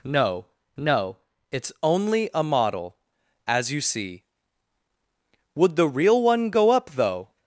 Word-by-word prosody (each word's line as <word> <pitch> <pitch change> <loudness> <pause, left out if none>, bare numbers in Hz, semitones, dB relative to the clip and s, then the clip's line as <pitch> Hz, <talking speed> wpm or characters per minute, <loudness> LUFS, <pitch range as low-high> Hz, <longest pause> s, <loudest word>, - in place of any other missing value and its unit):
"No 135 -10 -1 0.3
no, 95 0 -1 0.3
it's 130 -3 -7
only 205 +7 0
a 155 - -1
model, 105 - -2 0.5
as 120 +2 0
you 150 - -3
see." 95 -9 -4 1.3
"Would 170 +1 +2
the 170 -2 +4
real 205 - +3
one 235 -1 +2
go 215 0 +4
up, 255 -5 +1
though?" 95 - -3
150 Hz, 130 wpm, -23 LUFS, -, 1.3 s, the